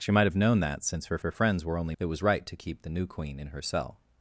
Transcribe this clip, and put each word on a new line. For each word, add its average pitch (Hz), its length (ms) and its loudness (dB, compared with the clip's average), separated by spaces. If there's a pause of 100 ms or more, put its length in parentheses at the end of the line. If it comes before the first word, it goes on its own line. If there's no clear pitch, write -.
She - 100 -2
might 104 140 8
have 90 100 2
known 107 260 6
that 73 220 -2
since 82 220 -4
her 82 140 -2
her 85 140 -2
friends 98 340 0
were 82 100 -2
only 82 240 -2
it 90 60 -2
was 80 160 -4
right 101 240 2
to - 100 -12
keep - 260 -10
the 80 80 -10
new 90 160 -2
Queen 73 340 -10
in 73 80 -10
her 69 140 -10
cell. 65 380 -6 (200)